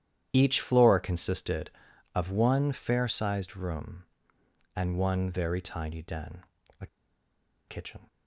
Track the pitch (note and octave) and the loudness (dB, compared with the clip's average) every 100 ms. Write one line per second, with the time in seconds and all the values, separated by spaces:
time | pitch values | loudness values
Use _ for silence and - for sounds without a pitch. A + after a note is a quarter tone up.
0 | _ _ _ C3 C3+ - - B2 A#2+ F#2+ | _ _ _ 2 4 2 2 6 8 6
1 | - F2 - F#2 - E2 - - - - | 2 -2 0 -2 -2 -4 -6 -16 -20 -20
2 | _ F#2 F2+ G2 A#2 C3+ C#3+ C#3 - B2 | _ -4 -2 2 2 2 0 -2 -2 0
3 | B2 - G#2 G2+ F#2 F#2+ F#2 D#2+ D#2+ F2 | 0 -2 -2 -2 -4 -6 -6 -6 -8 -14
4 | - _ _ _ _ _ _ - F2+ F2+ | -18 _ _ _ _ _ _ -4 -2 0
5 | F#2+ F#2 F#2 F2+ E2+ F2+ - E2 D#2+ E2 | 0 0 -2 -2 -2 -2 -4 -6 -6 -8
6 | D#2+ D#2+ D2+ E2+ - _ _ _ G2 _ | -8 -10 -10 -14 -20 _ _ _ -18 _
7 | _ _ _ _ _ _ _ - - - | _ _ _ _ _ _ _ -12 -12 -18
8 | - _ | -20 _